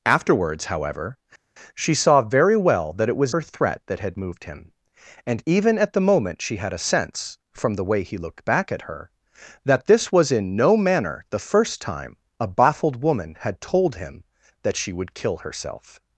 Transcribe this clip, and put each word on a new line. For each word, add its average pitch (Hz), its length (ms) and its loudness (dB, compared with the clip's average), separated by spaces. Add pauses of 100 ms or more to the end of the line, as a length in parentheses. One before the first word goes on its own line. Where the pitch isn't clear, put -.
Afterwards, 101 580 2
however, 76 540 -6 (540)
she - 220 -2
saw 147 260 6
very 135 340 4
well 101 380 2
that 110 160 0
it - 80 0
was 139 180 0
her 165 80 0
threat - 460 -4
that 95 100 -4
had 95 180 -8
moved 92 280 -8
him, 85 280 -16 (540)
and 117 200 -4
even 202 340 2
at 208 140 0
the 190 140 2
moment 117 320 2
she - 180 -6
had 95 140 -6
a 90 60 -8
sense, - 640 -4 (100)
from 113 240 -2
the 98 100 -4
way 101 200 0
he 107 120 -10
looked 82 280 -12
back 151 260 -2
at 92 120 -6
her, - 280 -14 (540)
that 135 240 2
this 226 240 4
was 165 180 4
in 101 240 0
no 143 220 4
manner 180 560 -2
the 104 100 -4
first - 400 0
time 69 360 -10 (220)
a 113 60 -2
baffled 127 560 2
woman 101 380 -2
had 101 200 -6
told 180 360 0
him 78 260 -12 (400)
that 101 140 -2
she - 160 -8
would 90 220 -8
kill 92 240 -4
herself. - 640 -14 (180)